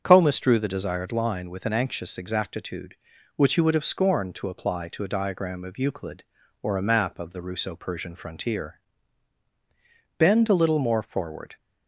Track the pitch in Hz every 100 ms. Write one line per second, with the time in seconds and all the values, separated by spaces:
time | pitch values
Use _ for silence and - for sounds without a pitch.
0 | - 185 165 - 131 117 104 95 95 90
1 | 92 113 113 92 90 92 - 110 127 -
2 | 90 - 92 110 104 107 - 90 90 -
3 | _ _ _ - 139 - 160 156 - -
4 | 190 143 92 - 98 90 104 90 85 -
5 | 98 98 98 92 92 92 92 110 139 -
6 | 85 80 _ _ _ _ 110 98 101 113
7 | 92 - 87 92 90 92 95 82 - 87
8 | 90 90 85 82 - 104 76 - _ _
9 | _ _ _ _ _ _ _ _ _ _
10 | _ _ 160 226 226 185 165 156 127 113
11 | - 98 82 78 - - _ _